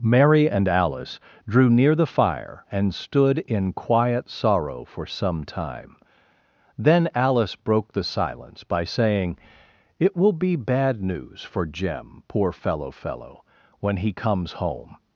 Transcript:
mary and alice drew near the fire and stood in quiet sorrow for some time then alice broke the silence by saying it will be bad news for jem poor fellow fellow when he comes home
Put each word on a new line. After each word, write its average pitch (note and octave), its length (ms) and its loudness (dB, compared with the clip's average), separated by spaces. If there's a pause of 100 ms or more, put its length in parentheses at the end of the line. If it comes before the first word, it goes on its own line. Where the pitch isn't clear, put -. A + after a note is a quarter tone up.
mary D3+ 460 6
and G2 180 2
alice E2 520 0 (280)
drew B2 220 6
near B2+ 240 6
the D3+ 140 0
fire E2 640 -2
and G2 240 0
stood C3+ 420 0
in G2 340 -2
quiet A#2+ 600 0
sorrow D2+ 520 0
for - 220 -12
some E2+ 380 -4
time C#2+ 520 -10 (800)
then E3 380 2
alice B2 420 2
broke A2 360 0
the G2 120 -2
silence B1+ 600 -6
by F2 200 -2
saying G2+ 540 0 (640)
it F3+ 160 0
will F#3+ 180 2
be F3 220 0
bad C3+ 480 -2
news E2 400 -6
for F2 240 -4
jem D2 600 -8
poor G2 240 0
fellow D2+ 380 -4
fellow B1 540 -12 (360)
when G2+ 180 -2
he G#2 140 -2
comes F#2+ 420 -2
home D2 440 -8 (180)